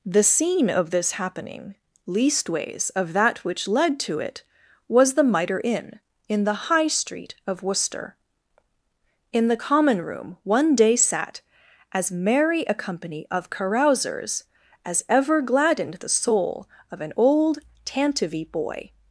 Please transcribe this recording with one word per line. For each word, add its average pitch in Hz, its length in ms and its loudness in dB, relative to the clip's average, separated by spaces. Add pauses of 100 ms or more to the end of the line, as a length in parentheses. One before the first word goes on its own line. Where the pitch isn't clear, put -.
The 202 180 4
scene 330 460 2
of 165 200 0
this 175 240 0
happening - 640 -10 (320)
leastways 190 840 -2
of 175 220 -4
that 208 320 0
which - 220 -6
led 277 340 0
to 151 180 -4
it - 240 -10 (440)
was 262 260 6
The 302 100 4
Mitre 190 400 0
Inn, - 360 -6 (280)
in 208 160 0
the 208 100 0
High 320 340 0
Street - 480 -6 (100)
of 185 160 -6
Worcester. - 540 -4 (1160)
In 233 160 2
the 233 100 2
common 277 460 2
room 160 440 -10
one 269 320 4
day 220 200 6
sat - 460 -2 (520)
as 190 180 -2
merry 269 540 0
a 208 100 -2
company 165 560 -10
of 180 180 -4
carousers 220 920 -2 (420)
as 175 240 -4
ever 269 320 4
gladdened 269 540 0
the - 140 -12
soul - 580 0 (240)
of 190 100 -12
an 156 160 -8
old 302 420 4 (260)
tantivy 196 640 -2
boy. - 420 -6 (200)